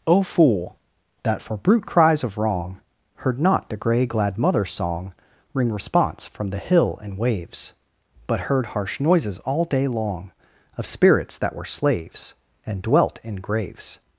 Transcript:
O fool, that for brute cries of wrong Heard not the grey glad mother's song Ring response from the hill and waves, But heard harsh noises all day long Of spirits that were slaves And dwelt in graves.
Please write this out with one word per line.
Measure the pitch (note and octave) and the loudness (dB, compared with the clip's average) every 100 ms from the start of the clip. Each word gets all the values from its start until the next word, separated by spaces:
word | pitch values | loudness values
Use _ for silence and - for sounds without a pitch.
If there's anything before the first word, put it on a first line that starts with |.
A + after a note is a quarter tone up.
| - | 4
O | F#3 | 2
fool, | F#3 - D3+ G2 - _ _ _ _ _ | 2 4 4 4 -4 _ _ _ _ _
that | A2+ G#2+ | -2 -2
for | - G#2 | -4 -2
brute | - A3+ | 2 2
cries | - F3 D#3+ D#3 | 2 4 4 4
of | A#2 G#2 | -2 -2
wrong | A2 F#2 F#2 F#2 _ _ _ | 0 0 -4 -10 _ _ _
Heard | _ C3+ B2 | _ -2 2
not | E3+ F#3+ - | 2 2 -2
the | - | -4
grey | - A#2+ | 0 2
glad | B2+ A2+ G2+ G2 | 2 0 0 0
mother's | D#3 D3+ F#2 | 0 0 -2
song | - F2 E2+ F#2+ - _ _ _ | -2 -4 -4 -8 -14 _ _ _
Ring | C#3 A#2+ | -2 0
response | G#2 - F3+ G#2+ - | -2 0 0 0 -4
from | - - G2+ | -14 -6 -4
the | G2 | -4
hill | - F3+ G#2 - | 2 2 2 -2
and | G#2 G2 | -10 -2
waves, | A#2+ G2+ E2+ - - _ _ _ _ _ | -2 -2 -6 -8 -10 _ _ _ _ _
But | - A2+ | -6 -4
heard | - C3+ A2+ | 0 -2 -2
harsh | A2 G2 - | -4 -6 -2
noises | D3 F3 A2+ F#2+ | 2 2 0 -6
all | - D3 | -4 -4
day | E3+ C3+ C#3 | 0 0 0
long | A#2 G#2+ F2 F#2+ _ _ _ _ - | -2 -4 -4 -10 _ _ _ _ -8
Of | - | -6
spirits | - F#3+ A#2 - - | 4 4 4 0 -4
that | - | -4
were | - F#2 | -4 -8
slaves | - C#3+ G2+ D#2+ - - - _ _ - | -2 0 0 -6 -12 -14 -16 _ _ -8
And | G2 | -6
dwelt | A2 D3+ A2+ - | 2 2 2 -4
in | A#2 G2 | -10 -10
graves. | G2 A2 G2+ - - - _ | -4 -4 -4 -8 -10 -12 _